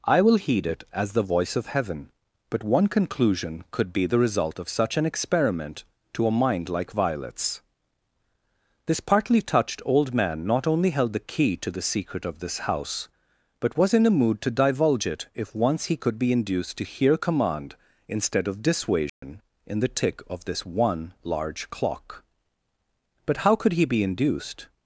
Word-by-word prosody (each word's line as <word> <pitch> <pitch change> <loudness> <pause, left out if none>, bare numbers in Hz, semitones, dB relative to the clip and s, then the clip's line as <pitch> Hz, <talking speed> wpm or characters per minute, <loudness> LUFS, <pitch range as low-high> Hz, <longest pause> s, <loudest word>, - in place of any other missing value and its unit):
I 180 - +6
will 225 +1 +7
heed 130 - 0
it 80 -1 -4
as 100 0 -3
the 115 +2 +2
voice 90 -3 0
of 125 - -2
Heaven." 95 - -4 0.4
But - - -3
one 180 - +4
conclusion 105 - 0
could 90 - -2
be 90 -1 +1
the 120 - +2
result 100 -9 +1
of 90 - -9
such 110 +7 -1
an 155 - +2
experiment 90 - -1 0.3
to 115 - +1
a - - +2
mind 110 -8 +1
like 90 0 -4
Violet's. - - -2 1.3
This 160 - +1
partly 215 +3 +4
touched - - 0
old 135 -1 +3
man 85 -9 0
not 125 +8 +1
only 165 +4 +3
held 130 -9 0
the 105 - -4
key - - +1
to - - -5
the - - -7
secret - - -3
of - - -7
this - - -5
house, - - -3 0.5
but 120 +4 -1
was 185 +5 +4
in 225 0 +7
a 230 - +6
mood 115 - +3
to 130 - -1
divulge 135 0 +3
it - - -5
if - - -8
once 125 +8 +1
he 165 - 0
could 120 -7 -3
be 125 0 +2
induced 95 -8 -1
to - - -6
hear 135 +3 +4
command 85 - -1 0.3
instead 105 -1 0
of 100 +2 -7
dissuasion 75 - -1 0.2
in 105 - -4
the 130 - 0
tick - - -1
of 90 -1 -9
this 90 +1 -5
one 90 -3 -1
large 80 -2 -5
clock. - - -6 1.0
But 150 - 0
how 200 +2 +5
could 225 -3 +2
he 170 0 +4
be 115 -7 +1
induced? 95 -2 -2
115 Hz, 180 wpm, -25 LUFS, 90-150 Hz, 1.3 s, will